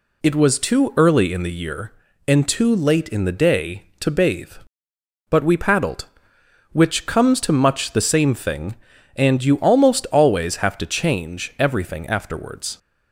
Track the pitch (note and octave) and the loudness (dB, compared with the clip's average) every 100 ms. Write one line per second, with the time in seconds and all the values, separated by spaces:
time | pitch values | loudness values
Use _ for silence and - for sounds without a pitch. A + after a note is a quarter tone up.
0 | _ _ D#3 D3 D3 - - C4 C4+ - | _ _ -2 2 2 2 0 0 0 4
1 | E3 D3 F2+ F2+ F2 E2+ E2 D2 G#2+ _ | 4 4 2 -2 -6 -6 -8 -10 -12 _
2 | _ _ - C#3+ C#3+ - A#3 A3 D3 D#3+ | _ _ 0 2 2 0 0 2 2 0
3 | - G#2 F#2 F2+ E3 A2 D#2+ F#2+ _ _ | -2 -4 -4 0 0 0 -4 -12 _ _
4 | - D3+ F3 E2+ - - - _ _ _ | -4 0 0 -2 -12 -20 -20 _ _ _
5 | _ _ _ D#3 D3+ E3+ G3+ G3+ F#2+ - | _ _ _ 0 2 0 2 0 -2 -6
6 | - _ _ _ _ _ _ D3+ D#3+ - | -16 _ _ _ _ _ _ 2 2 0
7 | - A3+ B3+ B3+ - D3 C3+ - - - | -2 2 2 2 0 2 2 0 -4 -2
8 | - D#3 D3 A#2+ - D2 E2 A#2 _ _ | 0 2 0 0 -6 -6 -10 -12 _ _
9 | _ - C3+ C3 C3 C#3+ F3 B3+ C4+ B3 | _ 0 0 2 2 2 4 4 4 2
10 | - C#3+ D3+ F#2+ E2+ - G2+ - G2 - | 0 4 4 4 -2 -2 -4 -4 -8 -2
11 | E3+ G#2 D#2+ F2 - - C#3 A#2+ E2+ E2+ | -2 -2 -6 -12 -12 -2 -2 -2 -6 -10
12 | E2 G#2 - D#2 - - - - _ _ | -4 -6 -4 -12 -10 -12 -12 -12 _ _
13 | _ | _